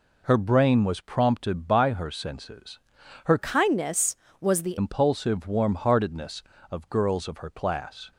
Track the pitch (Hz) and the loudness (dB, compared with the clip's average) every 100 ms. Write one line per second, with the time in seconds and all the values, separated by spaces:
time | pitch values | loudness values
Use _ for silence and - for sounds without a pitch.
0 | _ _ - 127 95 127 135 123 98 90 | _ _ 2 2 4 4 6 4 4 -2
1 | - - 123 120 107 90 82 110 135 101 | -4 0 2 0 -2 -4 2 2 2 -2
2 | 80 - - 71 - - - - _ _ | -8 -8 -10 -12 -16 -20 -20 -20 _ _
3 | - - - 160 - 269 403 233 147 180 | -20 -10 0 0 2 0 2 0 -2 -2
4 | - - _ _ 190 185 175 - 101 - | -4 -6 _ _ 0 0 -2 -4 -4 2
5 | 143 139 120 101 92 107 110 92 120 120 | 2 2 -2 -2 -2 0 0 0 2 2
6 | 101 80 71 - _ _ - 85 - 110 | 2 -6 -10 -14 _ _ -12 -12 -4 0
7 | 101 92 87 80 78 - 98 78 - - | 0 0 -4 -12 -14 -6 -4 -4 -8 -18
8 | - | -20